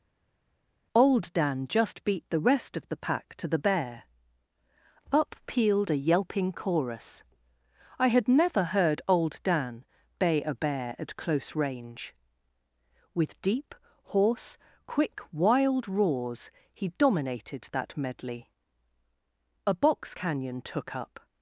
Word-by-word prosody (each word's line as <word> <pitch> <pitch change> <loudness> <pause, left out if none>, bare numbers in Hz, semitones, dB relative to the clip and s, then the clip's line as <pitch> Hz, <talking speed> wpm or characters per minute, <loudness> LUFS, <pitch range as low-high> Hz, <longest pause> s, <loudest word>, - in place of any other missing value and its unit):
Old 240 -7 +6
Dan 140 -6 0
just 225 -1 +1
beat 200 -4 -1
the 160 - +1
rest 255 - +2
of - - -6
the - - -4
pack - - -4
to - - -4
the 160 - 0
bear. 155 - 0 1.1
Up 300 +1 +3
pealed 205 -4 +2
a 155 - +2
yelping 180 +5 +1
chorus. 150 - -3 0.8
I 255 - +6
had 245 -2 +4
never 265 - +5
heard 170 -4 +2
Old 170 -5 +2
Dan 130 -10 0 0.3
bay 165 -5 +3
a 150 - -2
bear 135 -5 -3
at - - -8
close 150 -5 -2
range. 125 - -5 1.0
With 165 -3 -1
deep, 235 +10 -2 0.3
hoarse, 210 +4 +1 0.3
quick, 300 0 0
wild 245 - +3
roars 140 - -1 0.2
he 195 - -4
dominated 135 - +1
that 130 -2 -4
medley. 125 -3 -7 1.2
A 195 - +4
box 295 - +1
canyon 130 -7 -4
took - - -6
up - - -9
170 Hz, 125 wpm, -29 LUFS, 135-210 Hz, 1.2 s, Old